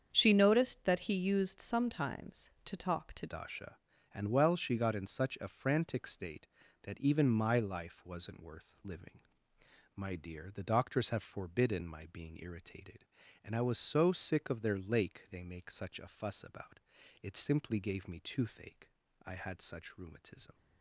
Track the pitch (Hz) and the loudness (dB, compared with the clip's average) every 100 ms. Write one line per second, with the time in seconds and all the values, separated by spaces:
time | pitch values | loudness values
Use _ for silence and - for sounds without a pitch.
0 | _ - 220 202 202 220 254 - - 180 | _ 6 8 10 8 8 4 0 0 0
1 | - 190 185 196 190 - - 233 240 - | 0 0 2 2 0 -4 -2 0 0 -2
2 | 139 - - - - _ - 180 185 160 | -4 -4 -10 -12 -12 _ -12 -6 -2 -2
3 | - - - 80 - - - - _ _ | -4 -12 -10 -8 -8 -10 -12 -16 _ _
4 | _ - 101 127 156 175 - 117 117 107 | _ -6 0 4 4 4 -2 2 2 0
5 | 95 - 131 - - - 135 151 165 131 | -4 -2 -2 -2 -10 -4 0 0 0 -4
6 | - - 90 76 - _ - _ - 101 | -6 -8 -10 -10 -18 _ -20 _ -14 0
7 | 139 147 139 110 110 120 101 90 85 - | 2 6 6 6 4 2 2 -4 -8 -14
8 | 87 87 - - 82 78 - _ 98 87 | -10 -8 -8 -10 -14 -16 -18 _ -10 -10
9 | - - _ _ _ _ - - _ - | -12 -20 _ _ _ _ -20 -20 _ -8
10 | 98 87 73 78 85 101 92 113 - 131 | -6 -6 -8 -12 -10 -10 2 2 4 0
11 | - 113 - 104 90 90 123 95 85 78 | 0 -2 -4 -8 -4 2 2 2 -4 -10
12 | 80 85 82 82 87 85 - - - - | -12 -12 -12 -12 -12 -12 -14 -16 -18 -20
13 | _ _ - - - 113 123 113 - 147 | _ _ -20 -20 -6 0 0 0 2 4
14 | 175 180 - 156 - 117 110 98 95 117 | 4 4 2 0 0 -2 0 0 2 2
15 | 92 - - 90 87 90 - - 95 - | 2 -4 -14 -12 -10 -10 -10 -10 -10 -10
16 | 90 - 104 - - - - - _ - | -14 -8 -8 -8 -12 -16 -18 -20 _ -20
17 | - - 101 - - 147 - 110 98 95 | -20 -12 -6 -4 2 2 2 -2 0 -4
18 | - 85 - - 117 - - _ - _ | -6 -10 -4 -2 -2 -4 -20 _ -20 _
19 | _ _ - 92 95 90 - 82 - - | _ _ -12 -8 -8 -8 -8 -10 -14 -14
20 | 87 80 - - - _ _ _ | -14 -14 -18 -16 -18 _ _ _